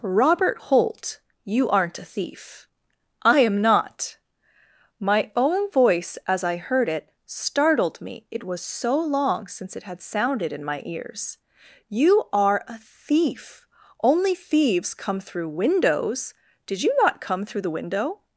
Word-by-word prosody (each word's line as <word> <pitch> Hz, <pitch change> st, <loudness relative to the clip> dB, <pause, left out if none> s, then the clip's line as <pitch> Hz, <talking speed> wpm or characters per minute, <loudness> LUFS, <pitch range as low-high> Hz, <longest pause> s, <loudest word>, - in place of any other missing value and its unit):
'Robert 310 Hz, -, +3 dB
Holt, 445 Hz, -1 st, 0 dB, 0.2 s
you 240 Hz, +4 st, 0 dB
aren't 185 Hz, -4 st, +1 dB
a -, -, -13 dB
thief.' -, -, -10 dB, 0.5 s
'I 295 Hz, -, +7 dB
am 205 Hz, -4 st, +3 dB
not.' 220 Hz, 0 st, +2 dB, 0.8 s
My 205 Hz, +1 st, +1 dB
own 350 Hz, +12 st, +2 dB
voice, 185 Hz, -, +3 dB
as 185 Hz, 0 st, 0 dB
I 175 Hz, -1 st, -1 dB
heard 255 Hz, +7 st, 0 dB
it, 160 Hz, -1 st, -5 dB
startled 285 Hz, -, +1 dB
me, 230 Hz, -2 st, -12 dB
it 230 Hz, +1 st, -7 dB
was 180 Hz, -1 st, -6 dB
so 250 Hz, +5 st, -1 dB
long 280 Hz, -9 st, 0 dB
since 190 Hz, +1 st, -11 dB
it -, -, -10 dB
had 180 Hz, -3 st, -12 dB
sounded 210 Hz, -, -2 dB
in 145 Hz, 0 st, -9 dB
my 145 Hz, -1 st, -5 dB
ears. 205 Hz, +6 st, -7 dB, 0.5 s
'You 330 Hz, -, +4 dB
are 200 Hz, 0 st, +3 dB
a 230 Hz, -1 st, -12 dB
thief! 300 Hz, +8 st, -2 dB, 0.3 s
Only 355 Hz, +10 st, +4 dB
thieves 305 Hz, -, +1 dB
come 195 Hz, -1 st, -4 dB
through 175 Hz, -3 st, -7 dB
windows, 205 Hz, -, +1 dB, 0.3 s
did -, -, -3 dB
you -, -, +2 dB
not 420 Hz, -, +4 dB
come 185 Hz, +1 st, -3 dB
through 205 Hz, -1 st, -6 dB
the 180 Hz, -, -3 dB
window? 205 Hz, -, -4 dB
220 Hz, 145 wpm, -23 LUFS, 185-290 Hz, 0.8 s, I